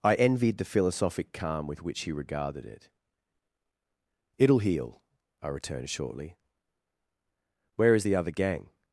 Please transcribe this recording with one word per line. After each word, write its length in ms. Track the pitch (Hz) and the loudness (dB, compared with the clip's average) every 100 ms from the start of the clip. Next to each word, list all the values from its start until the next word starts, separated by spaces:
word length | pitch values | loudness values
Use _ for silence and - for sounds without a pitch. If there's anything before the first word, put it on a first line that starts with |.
I 120 | 107 | 2
envied 440 | 107 123 127 120 104 | 4 4 4 2 0
the 80 | |
philosophic 680 | 95 107 92 - 92 - - | -2 2 2 0 -2 -2 -8
calm 340 | - 85 78 73 | -8 -6 -4 -6
with 160 | 73 | -8
which 180 | 82 - | -8 -8
he 120 | 85 | -6
regarded 520 | 73 71 73 71 71 | -8 -6 -6 -6 -8
it. 240 | 53 55 _ _ _ _ _ _ _ _ _ _ _ _ _ _ _ - | -14 -20 _ _ _ _ _ _ _ _ _ _ _ _ _ _ _ 2
"It'll 220 | 131 131 | 4 6
heal," 440 | 101 80 60 - _ _ _ _ | 4 0 -4 -12 _ _ _ _
I 80 | 73 | -8
returned 400 | 69 - 67 65 | -8 -8 -8 -8
shortly. 480 | - 65 62 78 - _ _ _ _ _ _ _ _ _ _ _ _ _ - | -8 -8 -8 -14 -16 _ _ _ _ _ _ _ _ _ _ _ _ _ 2
"Where 180 | 113 | 4
is 100 | 110 | 6
the 140 | 101 95 | 4 2
other 160 | 85 | 0
gang? 380 | 82 95 85 50 _ _ | -2 -2 -2 -10 _ _